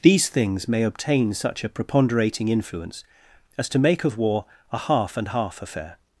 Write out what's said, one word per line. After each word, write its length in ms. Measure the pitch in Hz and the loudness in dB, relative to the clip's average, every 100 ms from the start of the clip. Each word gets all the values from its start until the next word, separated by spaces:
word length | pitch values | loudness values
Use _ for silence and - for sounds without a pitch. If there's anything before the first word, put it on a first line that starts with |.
These 280 | 156 190 - | 8 6 2
things 380 | 135 104 95 - | 0 0 -2 -2
may 160 | 113 | 0
obtain 500 | 113 - - 143 110 | 0 -2 -2 0 0
such 300 | 101 123 - | -2 -6 -6
a 60 | 110 | -8
preponderating 800 | - 143 143 127 117 110 - 110 | -6 0 2 2 2 0 0 0
influence 560 | 113 104 85 82 - - _ _ - _ - | 0 -2 -10 -10 -14 -20 _ _ -20 _ -10
as 120 | - | -2
to 100 | 139 | 2
make 240 | 147 175 | 2 2
of 140 | 151 110 | -2 0
War 280 | 110 104 - - _ | 0 0 -4 -20 _
a 60 | 113 | -8
half 400 | - 139 98 - | 0 0 0 -4
and 100 | 101 | -4
half 340 | 123 101 - | -4 -6 -8
affair. 360 | 92 - 78 - _ _ | -12 -10 -12 -16 _ _